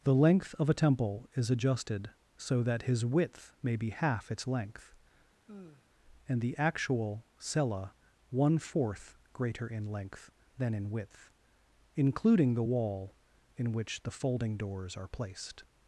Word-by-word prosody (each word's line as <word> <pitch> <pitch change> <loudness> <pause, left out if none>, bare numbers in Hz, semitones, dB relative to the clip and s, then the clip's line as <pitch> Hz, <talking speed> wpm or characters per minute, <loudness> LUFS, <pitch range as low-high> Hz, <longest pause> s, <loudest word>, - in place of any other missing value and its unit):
The 135 -1 +6
length 165 +7 +7
of 155 - +2
a - - +8
temple 125 -8 +2
is 125 -1 +1
adjusted 120 -4 0 0.3
so 125 -3 0
that 120 -2 0
his 125 -3 +1
width 160 +8 0
may 120 -3 0
be 115 0 -3
half 125 -2 -1
its 115 +5 -5
length, 115 -3 -5 1.3
and 125 -3 +1
the 120 +5 -1
actual 120 -8 0
cella 105 -11 -1 0.4
one 145 +5 +4
fourth 105 - -3 0.2
greater 120 -2 -3
in 110 -2 -6
length 105 -2 -9 0.3
than 120 -4 0
in 105 0 -5
width, 110 -3 -8 0.6
including 145 - +5
the 120 0 +1
wall 110 -5 -1 0.4
in 120 -2 -1
which 110 -2 -4
the 120 - -6
folding 120 -5 -2
doors 95 -3 -7
are 95 - -9
placed. 95 -5 -9
120 Hz, 145 wpm, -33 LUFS, 105-135 Hz, 1.3 s, a